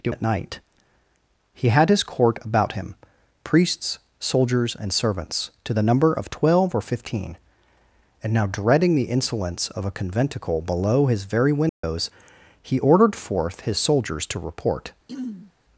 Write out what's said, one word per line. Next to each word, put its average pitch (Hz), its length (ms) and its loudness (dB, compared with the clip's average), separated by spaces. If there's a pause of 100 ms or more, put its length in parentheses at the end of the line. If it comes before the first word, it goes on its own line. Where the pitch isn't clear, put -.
It 123 120 -4
at - 120 -6
night; 110 380 -4 (920)
he - 160 0
had 151 220 4
his 202 120 4
court - 420 2
about 107 300 0
him, 92 220 -8 (480)
priests, - 560 0 (180)
soldiers, 123 640 0
and 104 140 -6
servants, - 580 -4 (140)
to - 80 -4
the 107 100 2
number 135 300 4
of - 160 -6
twelve 175 440 2
or 110 60 0
fifteen; 98 560 -6 (880)
and 107 80 -2
now 110 140 2
dreading 135 500 2
the 135 160 0
insolence 104 600 -4
of 104 120 -6
a 98 80 -4
conventicle 95 680 -2
below 98 460 2
his 104 180 0
very 120 260 2
windows, 143 580 -2 (520)
he - 180 -4
ordered 185 380 6
forth 87 440 -4
his 110 160 -2
soldiers 107 500 -2
to - 120 -6
report. 82 540 -4 (840)